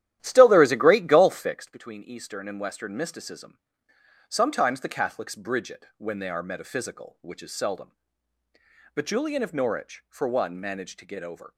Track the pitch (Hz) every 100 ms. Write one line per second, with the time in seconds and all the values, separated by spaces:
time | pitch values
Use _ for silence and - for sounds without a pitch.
0 | _ _ - 254 247 190 135 123 139 214
1 | 170 147 185 - - - - 120 120 107
2 | 98 120 - 101 98 101 101 - 107 104
3 | 170 113 - 85 - _ _ _ _ _
4 | _ _ _ - 254 302 131 131 - -
5 | 95 - 107 107 98 123 101 - - _
6 | 107 101 95 87 90 90 - 131 107 -
7 | - _ 82 - 85 - 110 92 - _
8 | _ _ _ _ _ _ _ _ - -
9 | 147 214 311 294 226 147 123 87 - -
10 | _ - 131 123 90 90 98 95 90 -
11 | 90 98 85 85 -